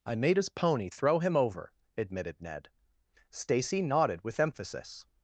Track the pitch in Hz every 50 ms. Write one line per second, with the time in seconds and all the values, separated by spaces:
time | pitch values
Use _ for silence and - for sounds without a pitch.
0 | _ - 117 110 123 160 185 196 185 - _ - - 170 151 120 98 90 - -
1 | 135 143 160 165 165 185 170 143 127 117 95 82 - - _ _ _ _ _ -
2 | 110 92 92 95 82 85 80 _ 85 82 78 73 - - _ _ _ _ _ _
3 | _ _ _ _ _ _ - - - - 127 127 127 - 190 190 185 147 135 156
4 | 160 120 90 82 - 113 - - 156 160 - - 98 - - 64 - - - -
5 | - _ _ _